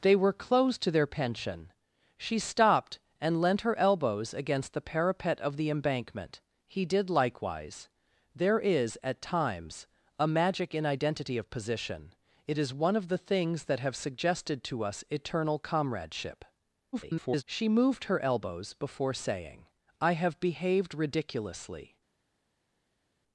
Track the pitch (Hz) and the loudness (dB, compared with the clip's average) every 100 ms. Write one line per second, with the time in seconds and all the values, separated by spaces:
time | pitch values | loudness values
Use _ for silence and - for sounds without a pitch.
0 | 196 196 196 - - 254 262 240 185 156 | 6 6 6 0 2 4 4 2 2 2
1 | 143 - 127 113 - 85 80 _ _ _ | 2 0 -2 -2 -6 -8 -12 _ _ _
2 | _ _ - 226 - - 220 151 - - | _ _ -4 -2 -2 6 6 6 2 -20
3 | _ _ 156 165 175 202 233 - 190 196 | _ _ 0 4 4 4 0 4 4 4
4 | 131 104 113 - 143 139 - 147 - 160 | 2 0 -4 -6 -2 -2 -2 -8 -4 0
5 | 175 185 175 156 143 143 151 151 143 127 | 0 0 -2 0 -2 -2 -2 0 0 -2
6 | 113 104 85 - _ _ _ 196 175 190 | -4 -10 -10 -14 _ _ _ -4 0 0
7 | 185 160 127 - 98 80 76 - - _ | 2 4 2 0 -6 -6 -10 -14 -20 _
8 | _ _ _ - 180 220 202 160 113 - | _ _ _ -2 2 2 2 2 0 -2
9 | 131 127 - 175 143 90 80 - - _ | -6 -6 -2 0 0 -2 -10 -14 -18 _
10 | _ - 156 160 180 185 180 156 151 139 | _ -2 2 4 2 0 -4 -2 0 0
11 | 147 156 139 120 - 131 104 110 - 85 | 0 -2 -2 -4 -4 -8 -4 -4 -4 -8
12 | 76 _ _ _ - 151 139 135 165 214 | -10 _ _ _ -4 -2 -2 0 2 2
13 | 175 180 - 196 165 165 - 131 135 120 | 0 -6 0 0 0 -2 -2 -2 -2 -4
14 | 147 127 170 175 - 139 - 123 104 - | -8 -2 -2 -2 -4 -6 -4 -4 -4 -4
15 | - 151 - 165 156 151 - 160 143 107 | -6 -6 -2 -2 0 -2 -2 -2 0 -4
16 | 80 - - - - _ _ _ _ 247 | -6 -8 -10 -12 -20 _ _ _ _ -8
17 | - 165 - 147 - - 220 220 262 240 | -4 -6 -2 -2 -2 -2 2 4 4 2
18 | - 180 131 120 95 85 104 - 143 - | 0 0 2 0 -2 -8 -10 -8 -10 -2
19 | 135 123 - 95 78 - - _ _ _ | -2 -2 -4 -6 -8 -16 -20 _ _ _
20 | 165 165 175 - 180 156 180 190 180 147 | 0 2 0 0 -4 -2 0 0 0 -4
21 | 151 160 147 123 104 85 - 82 65 _ | -2 -2 -2 -6 -6 -8 -12 -14 -14 _
22 | _ _ _ _ _ _ _ _ _ _ | _ _ _ _ _ _ _ _ _ _
23 | _ _ _ | _ _ _